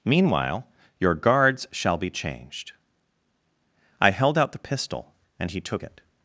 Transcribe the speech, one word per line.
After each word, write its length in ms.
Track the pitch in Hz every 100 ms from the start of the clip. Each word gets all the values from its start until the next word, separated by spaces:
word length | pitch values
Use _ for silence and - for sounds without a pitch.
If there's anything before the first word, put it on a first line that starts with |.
Meanwhile, 640 | 107 160 190 80 65 95 - _ _ _
your 160 | 90
guards 520 | 82 113 135 135 131 -
shall 260 | - 98 85
be 120 | 90
changed." 640 | - 85 60 65 - - _ _ _ _ _ _ _ _ _ _ _ _ _
I 100 | 98
held 280 | 95 135 156
out 140 | 139
the 60 | -
pistol, 560 | - 135 - 60 - _ _ _
and 100 | 87
he 100 | 92
took 240 | - 104
it. 200 | 78 _ _ _